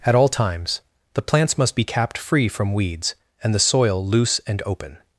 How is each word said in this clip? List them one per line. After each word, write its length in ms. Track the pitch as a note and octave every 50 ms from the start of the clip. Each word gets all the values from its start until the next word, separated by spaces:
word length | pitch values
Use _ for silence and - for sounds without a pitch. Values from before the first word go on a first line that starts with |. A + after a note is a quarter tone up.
| -
At 100 | B2 A#2+
all 140 | B2 C3+ C3+
times 520 | - - A2+ F#2+ F2 E2+ E2+ - - - _ _ _ _ _ _ _
the 80 | -
plants 360 | - - - D3+ D#3+ D3+ -
must 180 | - C3+ - -
be 80 | -
capped 340 | A2+ - - B2 A2+ - -
free 320 | - - - E3 D3 B2 G2+
from 240 | - - G#2 G2
weeds 440 | G2+ G#2 G2+ F2+ E2 D#2+ E2 - - _ _ _ _ _
and 120 | - A#2 G#2+
the 60 | G2+
soil 460 | - - - C3 B2 G#2+ F#2+ F#2+ F#2+
loose 340 | G2 G#2+ A#2 A#2+ - - - _
and 160 | - G#2 G2 -
open. 340 | G#2 F#2+ _ - C#2+ C#2+ - _ _ _